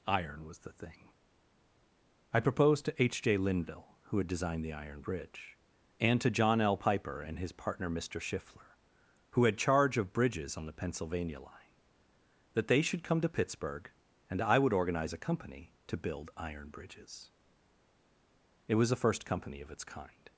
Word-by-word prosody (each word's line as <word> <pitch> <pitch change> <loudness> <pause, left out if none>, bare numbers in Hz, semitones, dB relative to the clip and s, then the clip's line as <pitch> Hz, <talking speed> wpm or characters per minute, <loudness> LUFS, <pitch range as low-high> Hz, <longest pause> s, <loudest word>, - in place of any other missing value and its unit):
Iron 80 -5 -1
was 80 - -16
the - - -15
thing. - - -17 1.2
I - - +6
proposed 145 0 +5
to 155 -4 +2
H 120 - +1
J. 110 -4 +4
Linville, 95 -4 -3
who 105 - -2
had 95 - +1
designed 85 -2 -3
the 80 - -6
iron 75 -1 -11
bridge, - - -9 0.4
and 120 +2 +4
to - - +3
John 110 +1 +4
L. 100 -2 +4
Piper 100 -6 -1
and 80 +1 -9
his 90 -2 -6
partner, 90 - -5
Mister 85 0 -5
Schiffler, - - -8 0.5
who 120 - +4
had 110 -4 +5
charge 135 0 +5
of 100 -4 -1
bridges 115 - 0
on 80 - -8
the 80 - -11
Pennsylvania 85 -3 -5
line, - - -22 0.8
that 110 -2 -1
they 125 +4 +7
should 170 +1 -1
come 165 -1 +1
to 165 - +2
Pittsburgh - - -4 0.4
and - - -2
I - - +6
would 135 0 +5
organize 85 -3 0
a 85 - -8
company 145 - -6
to - - -3
build - - -7
iron 75 -3 -9
bridges. 75 - -15 1.3
It 110 - +2
was 115 +1 +5
the 125 - +2
first 115 -4 +1
company 70 0 -5
of 75 - -14
its - - -9
kind. - - -16
95 Hz, 175 wpm, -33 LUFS, 80-120 Hz, 1.3 s, they